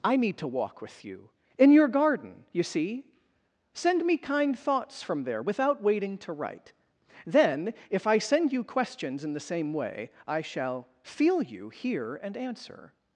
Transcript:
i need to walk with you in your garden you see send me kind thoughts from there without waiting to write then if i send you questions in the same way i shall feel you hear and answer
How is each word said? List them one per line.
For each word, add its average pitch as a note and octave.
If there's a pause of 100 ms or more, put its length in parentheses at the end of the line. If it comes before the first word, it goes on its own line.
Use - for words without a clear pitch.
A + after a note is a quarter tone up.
i A#3
need A#3
to D#3
walk A#2+
with -
you G2 (320)
in C#4
your D4+
garden C4
you E3+
see G3 (680)
send F4
me E4+
kind C#4+
thoughts -
from D3
there A2+
without C4
waiting G3+
to F#3
write B2+ (500)
then F3+ (160)
if G3
i G#3+
send C#4+
you B3+
questions C#3+
in D3+
the D3
same D#3
way A2 (180)
i D#3
shall B2+ (160)
feel E4
you G#2+
hear C#3
and G3+
answer - (220)